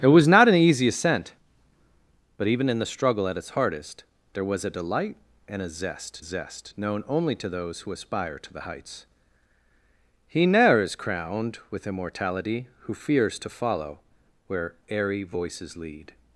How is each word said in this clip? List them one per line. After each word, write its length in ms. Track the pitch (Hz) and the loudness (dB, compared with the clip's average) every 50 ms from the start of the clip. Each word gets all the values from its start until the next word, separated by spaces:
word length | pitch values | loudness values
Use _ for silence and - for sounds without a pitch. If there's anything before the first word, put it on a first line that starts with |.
It 60 | - | 8
was 200 | 135 151 170 151 | 10 8 10 10
not 220 | 156 185 214 240 233 | 10 8 8 8 8
an 60 | 190 | 8
easy 320 | 170 165 170 151 120 127 | 6 6 6 6 4 2
ascent, 480 | 120 - - - 170 147 95 87 - - _ _ _ _ _ _ _ _ _ _ _ _ _ _ _ _ _ _ _ _ | 0 0 2 0 0 0 0 -4 -10 -20 _ _ _ _ _ _ _ _ _ _ _ _ _ _ _ _ _ _ _ _
but 120 | - 104 | -4 0
even 220 | 104 120 123 135 135 | 0 0 0 0 -2
in 100 | 117 113 | -2 -2
the 80 | 110 | -4
struggle 400 | - - - 135 127 117 104 98 | -6 -4 0 0 0 2 2 -2
at 100 | 92 90 | -2 -4
its 140 | 87 - - | -6 -10 -6
hardest 520 | - 139 131 101 80 76 73 - - - _ _ _ _ _ _ _ | -2 0 0 0 -2 -6 -12 -16 -20 -20 _ _ _ _ _ _ _
there 100 | 101 95 | -6 -4
was 220 | 98 98 90 95 | -2 -4 -4 -4
a 60 | 98 | -6
delight 440 | - 90 85 85 101 139 190 214 - _ _ _ _ _ _ | -6 -6 -6 -4 -4 -4 -4 -6 -10 _ _ _ _ _ _
and 140 | - 104 98 | -12 -10 -8
a 80 | 95 85 | -8 -8
zest 540 | 78 82 92 90 76 - - - - - | -8 -8 -8 -8 -8 -10 -14 -16 -16 -16
zest 560 | 82 82 90 90 76 - - - _ - - | -12 -8 -8 -8 -8 -8 -14 -18 _ -18 -12
known 300 | - 104 104 104 104 - | -6 -6 -4 -4 -6 -6
only 280 | - 139 165 170 156 120 | -4 -2 -2 -2 -2 -4
to 120 | - - | -4 -6
those 320 | 98 87 90 87 85 82 - | -8 -6 -6 -8 -8 -10 -10
who 120 | - 104 90 | -10 -12 -12
aspire 440 | - - _ - 101 90 82 73 69 | -12 -10 _ -6 -6 -4 -6 -8 -12
to 120 | - - | -16 -16
the 100 | 90 80 | -16 -14
heights. 440 | - 90 80 69 - - - - - _ _ _ _ _ _ _ _ _ _ _ _ _ _ _ _ _ _ _ _ _ _ _ _ | -12 -12 -12 -14 -16 -18 -20 -20 -20 _ _ _ _ _ _ _ _ _ _ _ _ _ _ _ _ _ _ _ _ _ _ _ _
"He 180 | _ - 156 175 | _ 0 2 4
ne'er 360 | 180 190 220 247 220 139 107 | 4 6 6 6 6 6 4
is 120 | 98 85 - | 2 0 -4
crowned 680 | - - 113 95 87 82 82 98 110 113 117 113 - - _ | -8 -6 -6 -4 -4 -6 -6 -6 -4 -4 -6 -8 -10 -14 _
With 180 | 107 95 - | -12 -8 -6
immortality, 800 | 107 95 92 90 85 _ - 101 92 90 95 87 104 113 120 127 - _ _ | -6 -6 -6 -6 -8 _ -4 -4 -2 -2 -4 -4 -4 -6 -6 -8 -12 _ _
who 140 | - - 107 | -10 -10 -10
fears 460 | - - - 147 139 110 95 - - | -8 -2 0 2 2 2 0 -2 -6
to 80 | - | -12
follow 540 | - - - 123 120 104 82 76 76 76 - _ _ _ _ _ _ _ _ _ | -14 -8 -4 -4 -2 -2 -2 -4 -8 -12 -14 _ _ _ _ _ _ _ _ _
Where 280 | _ 98 90 85 85 - _ _ - | _ -6 -6 -6 -6 -10 _ _ -8
airy 340 | 107 107 101 98 101 101 98 | -4 -4 -2 -2 -4 -4 -6
voices 540 | 90 90 90 87 87 - - 92 78 - | -6 -6 -6 -6 -6 -8 -12 -14 -14 -12
lead." 340 | 85 82 80 76 76 78 - _ _ _ _ _ | -12 -12 -12 -12 -16 -20 -20 _ _ _ _ _